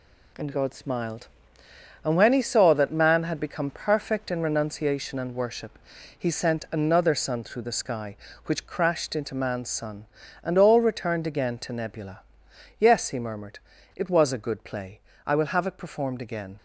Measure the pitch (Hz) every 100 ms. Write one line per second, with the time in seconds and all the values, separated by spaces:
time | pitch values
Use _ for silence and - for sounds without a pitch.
0 | _ _ _ - 147 139 135 - 139 123
1 | 113 110 - _ _ _ - - - -
2 | 156 165 220 269 - 233 180 143 143 160
3 | 160 165 165 156 151 - 143 - - 208
4 | - 214 - 170 160 151 151 - 147 139
5 | - 135 127 123 120 - 110 - - -
6 | - _ 175 - 170 160 - 160 156 170
7 | 170 143 - 120 113 123 113 - - 113
8 | 107 101 - - - 151 - - 170 165
9 | - 156 143 135 131 123 123 - 110 101
10 | 110 - - - - 175 208 233 233 208
11 | 175 170 160 143 127 120 - 120 110 110
12 | 98 92 _ _ _ - - _ 220 220
13 | - 127 117 107 104 - _ _ _ -
14 | 180 175 143 127 117 104 - 107 95 104
15 | _ _ - 147 151 185 180 - 170 -
16 | 139 123 117 110 95 101